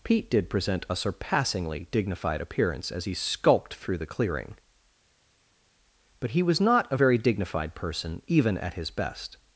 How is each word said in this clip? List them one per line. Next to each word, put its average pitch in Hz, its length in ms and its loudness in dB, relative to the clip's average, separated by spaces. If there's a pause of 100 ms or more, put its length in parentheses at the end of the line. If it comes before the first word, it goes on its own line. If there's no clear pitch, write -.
Pete - 260 2
did 101 200 2
present 95 380 -2
a 90 80 -2
surpassingly 90 960 -2
dignified 90 500 -2
appearance 85 500 -2
as 90 120 -6
he 95 100 -4
skulked - 600 0
through - 240 -4
the 87 80 -6
clearing, 78 500 -4 (1600)
but 117 120 -4
he 170 120 2
was 170 180 2
not 233 300 4
a 135 60 0
very 127 240 6
dignified 98 560 -2
person 82 520 -6
even 113 320 4
at 87 160 -6
his 82 160 -6
best. - 460 -8 (200)